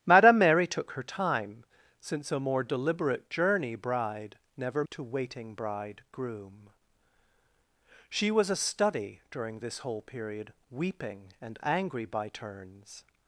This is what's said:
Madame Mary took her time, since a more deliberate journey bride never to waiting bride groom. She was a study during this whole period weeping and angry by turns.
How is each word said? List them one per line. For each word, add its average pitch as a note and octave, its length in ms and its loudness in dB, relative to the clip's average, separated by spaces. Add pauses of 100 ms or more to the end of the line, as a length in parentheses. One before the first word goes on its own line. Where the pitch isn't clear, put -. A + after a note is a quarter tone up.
Madame G#3 340 10
Mary F3 260 8
took - 260 -6
her C3 120 -10
time, A#2 600 -4 (360)
since D3 320 -6
a D3 80 0
more C3+ 240 0
deliberate C#3+ 680 -2
journey E3+ 460 0
bride G#2+ 600 -4 (220)
never C3 340 -2
to D#3 120 -12
waiting A#2+ 500 -6
bride G#2 480 -6 (100)
groom. G#2 600 -10 (1400)
She G#3 220 0
was G#3+ 180 4
a F#3+ 80 0
study G#2+ 640 -2 (100)
during A2+ 280 -6
this A2+ 200 -8
whole A2+ 220 -6
period A2 520 -10 (180)
weeping A#2 680 -8
and A2+ 220 -12
angry D3+ 440 -2
by G#2+ 220 -6
turns. G2 720 -14 (240)